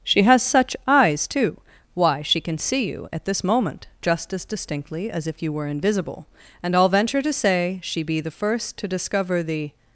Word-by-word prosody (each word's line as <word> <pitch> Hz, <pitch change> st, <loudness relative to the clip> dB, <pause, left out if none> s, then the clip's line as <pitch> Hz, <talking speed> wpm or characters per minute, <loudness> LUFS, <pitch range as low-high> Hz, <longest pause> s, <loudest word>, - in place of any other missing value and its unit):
She 200 Hz, -, +5 dB
has 255 Hz, +3 st, +8 dB
such 255 Hz, +1 st, +3 dB
eyes, 260 Hz, -, +5 dB
too! 260 Hz, -7 st, -1 dB, 0.4 s
Why, 165 Hz, -5 st, +2 dB
she 160 Hz, +2 st, +2 dB
can 165 Hz, -1 st, -5 dB
see 255 Hz, -, 0 dB
you, -, -, -8 dB
at 165 Hz, -, -8 dB
this 195 Hz, -1 st, -1 dB
moment, 225 Hz, +7 st, 0 dB
just 170 Hz, +2 st, -1 dB
as 185 Hz, -, -5 dB
distinctly 165 Hz, 0 st, -6 dB
as 165 Hz, -1 st, -5 dB
if 160 Hz, +1 st, -7 dB
you 160 Hz, -, -2 dB
were 150 Hz, -1 st, -5 dB
invisible; 160 Hz, +2 st, -2 dB, 0.4 s
and 175 Hz, +1 st, -1 dB
I'll 185 Hz, +1 st, +6 dB
venture 225 Hz, +8 st, +2 dB
to 300 Hz, +2 st, -1 dB
say, 190 Hz, -8 st, +1 dB
she 165 Hz, -, -3 dB
be 160 Hz, 0 st, -2 dB
the 160 Hz, +1 st, -7 dB
first 220 Hz, +7 st, -3 dB
to 205 Hz, -, -6 dB
discover 185 Hz, -1 st, -1 dB
the 155 Hz, -2 st, -5 dB
180 Hz, 200 wpm, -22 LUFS, 160-215 Hz, 0.4 s, has